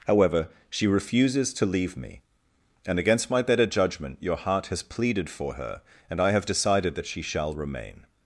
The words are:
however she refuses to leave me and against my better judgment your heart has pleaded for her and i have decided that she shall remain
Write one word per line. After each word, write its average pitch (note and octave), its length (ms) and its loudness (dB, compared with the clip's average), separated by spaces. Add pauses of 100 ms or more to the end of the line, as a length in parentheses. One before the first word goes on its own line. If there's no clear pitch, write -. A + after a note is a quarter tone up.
however F2 420 4 (200)
she - 180 -2
refuses B2 640 2
to - 120 0
leave F#2 300 0
me - 260 -14 (640)
and F2+ 120 -2
against G#2+ 320 2
my B2+ 120 2
better A#2+ 240 4
judgment F2 540 -2
your E2+ 180 -2
heart F#2+ 300 -2
has - 160 -6
pleaded A2 460 -2
for C#2 260 -8
her A#1+ 260 -8 (280)
and E2+ 100 -4
i F#2+ 120 4
have G2+ 140 2
decided F#2+ 500 2
that E2+ 100 -6
she - 160 -8
shall D#2 320 -4
remain C2+ 520 -8 (200)